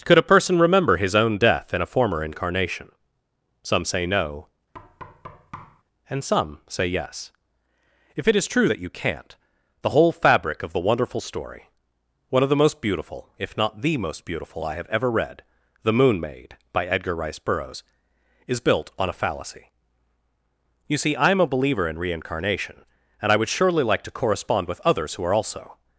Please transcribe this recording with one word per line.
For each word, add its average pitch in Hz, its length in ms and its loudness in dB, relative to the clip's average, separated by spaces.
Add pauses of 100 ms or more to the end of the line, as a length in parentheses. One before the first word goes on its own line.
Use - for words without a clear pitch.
Could 170 140 6
a 160 60 4
person 185 360 4
remember 170 380 4
his 95 180 0
own 107 220 4
death 95 360 2
in 90 80 -2
a 87 60 -2
former 98 360 0
incarnation? 87 680 -4 (720)
Some 90 240 -2
say 90 220 -2
"no," 80 400 -4 (1600)
and 135 140 -6
some 90 420 -2
say 92 220 -4
"yes." - 420 -6 (880)
If 147 100 -4
it 220 80 4
is 202 140 0
true 233 200 2
that 117 140 0
you 90 80 -8
can't, - 480 -8 (460)
the 110 80 0
whole 156 240 4
fabric 110 480 2
of 82 100 -8
the 87 80 -2
wonderful 117 400 0
story, 62 500 -12 (600)
one 131 120 4
of 135 80 2
the 143 60 4
most 147 240 2
beautiful, 78 480 -6 (100)
if - 200 -8
not 107 240 -2
the 151 160 0
most 87 260 -6
beautiful 80 400 -8
I 78 120 -6
have 85 120 -10
ever 113 240 0
read, - 300 -2 (420)
"The 110 80 2
Moon 117 300 4
Maid," 65 340 -12 (160)
by 90 140 0
Edgar 90 300 -2
Rice 80 240 -6
Burroughs, 73 440 -4 (640)
is 123 140 -4
built 98 360 0
on 92 120 0
a 85 40 -6
fallacy. - 580 -8 (1160)
You 151 80 0
see, 143 220 -2
I 156 140 4
am 190 100 2
a 170 40 4
believer 131 400 0
in 80 120 -6
reincarnation 85 840 -6 (380)
and 107 120 2
I - 20 6
would 110 140 0
surely 175 340 2
like 104 200 0
to - 80 -14
correspond 104 580 -2
with 87 160 -6
others 113 300 0
who 90 100 -6
are 90 80 0
also! - 420 -4 (240)